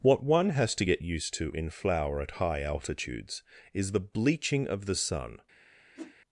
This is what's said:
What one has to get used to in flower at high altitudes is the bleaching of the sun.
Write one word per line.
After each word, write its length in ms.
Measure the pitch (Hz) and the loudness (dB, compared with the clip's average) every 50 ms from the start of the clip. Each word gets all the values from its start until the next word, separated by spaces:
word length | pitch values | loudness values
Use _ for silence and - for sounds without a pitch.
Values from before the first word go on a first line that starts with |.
What 220 | - - - - 120 | 8 6 6 6 4
one 260 | 143 156 170 180 208 | 4 4 4 4 4
has 240 | 156 139 123 - - | 4 2 2 2 2
to 100 | - 110 | 0 4
get 180 | 92 85 - | 2 2 2
used 320 | 80 87 85 80 - - - | 2 -4 -4 -4 -4 -6 -6
to 160 | - 82 - | -4 -4 -4
in 180 | - 80 82 78 | -2 -4 -4 -4
flower 520 | - - - 98 90 80 73 73 71 71 | -6 -2 0 2 2 2 0 0 -2 -2
at 100 | 71 - | -4 -6
high 300 | - - 92 85 78 73 | -4 -2 -2 0 0 -2
altitudes 800 | 71 73 73 76 - - 76 - - - 62 55 50 - - - _ _ - - - - _ | -2 -2 -4 -4 -4 -6 -6 -6 -6 -8 -8 -10 -8 -10 -14 -14 _ _ -20 -20 -20 -8 _
is 180 | 98 98 98 | -4 -4 0
the 80 | 101 101 | 0 -2
bleaching 680 | 92 101 _ 110 110 143 165 156 - - 147 139 139 | -2 -2 _ 0 2 2 0 0 -2 0 0 0 0
of 200 | - 95 98 101 | -2 -4 -4 -2
the 100 | 98 92 | -2 -2
sun. 460 | - - - 90 76 64 58 53 - _ _ - - - - - - _ - - - 320 - - - _ _ | -2 -2 -2 -4 -4 -6 -8 -12 -16 _ _ -20 -20 -20 -20 -20 -20 _ -20 -16 -16 -16 -16 -16 -20 _ _